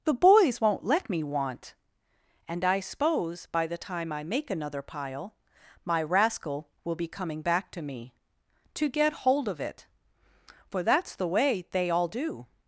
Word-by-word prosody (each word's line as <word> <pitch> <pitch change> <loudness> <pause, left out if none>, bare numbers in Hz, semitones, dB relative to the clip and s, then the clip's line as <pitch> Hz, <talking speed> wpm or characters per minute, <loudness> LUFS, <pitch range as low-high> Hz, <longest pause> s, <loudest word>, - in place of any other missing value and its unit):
The 305 - +3
boys 360 - +8
won't 215 -2 +2
let 285 - +1
me 170 -5 -1
want! 140 -3 -4 0.7
And 175 +2 -3
I 185 +2 +4
s'pose 190 - -1
by 165 -1 +1
the 170 +1 -5
time 170 -3 -5
I 150 0 -5
make 260 - -3
another 150 -7 -4
pile 140 +6 -8 0.5
my 165 -2 +1
rascal 160 -5 +1 0.2
will 170 0 -2
be 170 0 -4
coming 160 -3 -6
back 175 +3 0
to 175 - -8
me, 125 -4 -9 0.6
to 300 -1 +1
get 300 +1 +1
hold 260 -2 +3
of 175 -7 -5
it! - - -7 0.8
For 185 -2 -2
that's 320 - +2
the 185 - -2
way 195 +1 +2
they 180 -1 0
all 175 +1 +2
do! 265 - -5
175 Hz, 170 wpm, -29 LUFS, 160-240 Hz, 0.8 s, boys